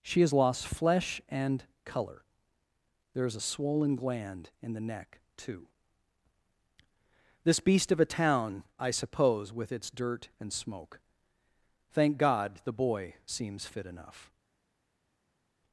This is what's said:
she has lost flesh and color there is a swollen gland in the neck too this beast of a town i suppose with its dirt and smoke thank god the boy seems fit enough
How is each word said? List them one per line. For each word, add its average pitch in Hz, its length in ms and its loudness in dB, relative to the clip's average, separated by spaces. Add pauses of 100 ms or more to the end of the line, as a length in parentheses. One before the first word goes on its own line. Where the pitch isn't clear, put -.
she - 200 2
has 156 120 6
lost 131 340 4
flesh - 600 0
and 135 340 -2 (220)
color - 380 -6 (880)
there 127 120 0
is 113 100 -4
a 107 60 -8
swollen 147 540 0
gland 113 560 -6 (100)
in 117 120 -6
the 107 80 -6
neck 110 380 -8 (180)
too 92 300 -12 (1800)
this 165 160 4
beast 190 320 4
of 165 80 2
a 156 60 8
town 120 580 0 (140)
i 127 120 -2
suppose 110 640 0
with 113 200 -6
its 120 180 -8
dirt 120 400 -8 (100)
and 104 120 -10
smoke - 480 -12 (920)
thank 147 280 2
god 104 460 2
the 127 80 -4
boy 110 440 -2 (100)
seems 101 400 -8
fit 98 200 -10
enough 87 460 -18 (1400)